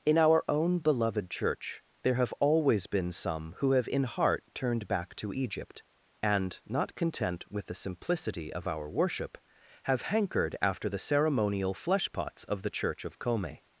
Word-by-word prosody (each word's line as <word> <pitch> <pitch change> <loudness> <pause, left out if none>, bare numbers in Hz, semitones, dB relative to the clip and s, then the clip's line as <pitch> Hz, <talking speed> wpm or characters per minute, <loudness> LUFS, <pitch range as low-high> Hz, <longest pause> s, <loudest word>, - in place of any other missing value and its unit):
In 155 +1 +5
our 160 0 +7
own 170 +4 +2
beloved 115 - +1
Church - - -2 0.2
there 130 0 +3
have 125 -1 +1
always 145 - +4
been 90 -3 -1
some 80 -2 0
who 135 -1 +3
have 130 -2 +3
in 135 -1 +1
heart 120 - +1
turned 120 -4 -1
back 90 -3 -2
to 105 - -4
Egypt, 130 -5 -5 0.4
and, 100 -3 +1
not - - -2
content 90 - -1
with 105 -1 -5
the - - -6
simplicity 95 - -2
of 90 +1 -6
our 80 -4 -4
worship, - - -1 0.5
have 130 -2 0
hankered 210 -2 +1
after 100 +2 +1
the 100 - -3
ceremonial 105 -8 +2
fleshpots 190 - 0
of 100 -2 -4
the 105 - -2
Church - - -2
of - - -9
Kome. 110 - -2
115 Hz, 165 wpm, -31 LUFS, 95-145 Hz, 0.5 s, our